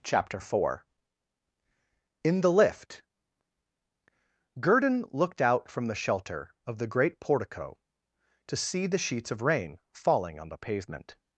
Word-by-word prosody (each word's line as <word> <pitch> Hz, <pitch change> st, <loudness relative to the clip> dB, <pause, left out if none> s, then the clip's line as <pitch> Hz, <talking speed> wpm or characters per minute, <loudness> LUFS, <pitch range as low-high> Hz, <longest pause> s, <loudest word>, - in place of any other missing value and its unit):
CHAPTER -, -, 0 dB
four -, -, -2 dB, 1.4 s
IN 170 Hz, +4 st, +3 dB
THE 180 Hz, -1 st, +6 dB
LIFT 210 Hz, +4 st, +3 dB, 1.6 s
Gurdon 260 Hz, -3 st, +4 dB
looked 180 Hz, +6 st, -1 dB
out 120 Hz, +1 st, +3 dB
from 120 Hz, -2 st, -5 dB
the 110 Hz, -, -3 dB
shelter -, -, -4 dB
of 115 Hz, -2 st, -9 dB
the 120 Hz, -, -3 dB
great 110 Hz, -, +1 dB
portico -, -, -3 dB, 0.7 s
to -, -, -5 dB
see 185 Hz, +1 st, -1 dB
the 195 Hz, 0 st, 0 dB
sheets 120 Hz, -9 st, -3 dB
of 115 Hz, -, -8 dB
rain 140 Hz, -, 0 dB
falling 80 Hz, -4 st, 0 dB
on 80 Hz, +1 st, -14 dB
the 80 Hz, -, -13 dB
pavement. 100 Hz, -5 st, -8 dB
125 Hz, 130 wpm, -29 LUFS, 110-185 Hz, 1.6 s, THE